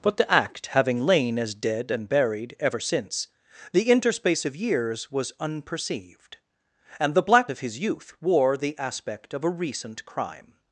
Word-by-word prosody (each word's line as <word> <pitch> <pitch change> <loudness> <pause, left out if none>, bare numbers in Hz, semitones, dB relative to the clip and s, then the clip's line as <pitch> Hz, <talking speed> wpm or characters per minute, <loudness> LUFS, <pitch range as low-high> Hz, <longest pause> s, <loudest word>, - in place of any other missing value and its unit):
But - - +1
the - - +2
act - - +3
having 130 -2 +2
lain 125 -11 +4
as 115 -3 -2
dead 110 +3 -3
and 110 -3 -3
buried 120 -5 +1
ever - - 0
since, - - -2 0.4
the 190 +7 +3
interspace 230 -9 +4
of 145 -2 -3
years 115 - -2
was 135 -2 -3
unperceived; 155 - -7 0.6
and 150 -1 +1
the 185 - +6
black 240 +6 +6
of - - -6
his 125 -5 -7
youth 215 - -4
wore 140 -6 +4
the 145 +2 -4
aspect 125 -5 -7
of 140 - -6
a 170 - +2
recent 170 -10 -6
crime. - - -8
140 Hz, 170 wpm, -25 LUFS, 120-175 Hz, 0.6 s, the